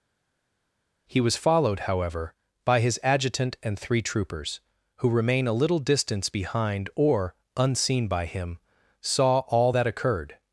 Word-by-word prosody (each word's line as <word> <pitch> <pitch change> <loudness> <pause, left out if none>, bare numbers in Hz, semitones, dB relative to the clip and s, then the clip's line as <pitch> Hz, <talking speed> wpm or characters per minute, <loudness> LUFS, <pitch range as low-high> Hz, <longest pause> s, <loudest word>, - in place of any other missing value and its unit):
He 130 - +1
was 120 -2 +3
followed, 160 - +3
however, 85 -3 -4 0.3
by 125 -1 +5
his 120 -2 +1
adjutant 130 -2 +1
and 105 -4 -4
three 120 -1 0
troopers, 95 -7 -4 0.4
who 125 - +1
remain 120 +2 +2
a 110 - +1
little 160 +8 +2
distance 125 -8 +1
behind 100 0 -3
or, 105 - +2 0.2
unseen 130 -2 +2
by 90 -2 -2
him, 85 0 -8 0.4
saw 130 -1 +3
all 120 +2 +4
that 125 -1 +2
occurred. 115 - -2
115 Hz, 135 wpm, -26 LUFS, 100-130 Hz, 0.4 s, by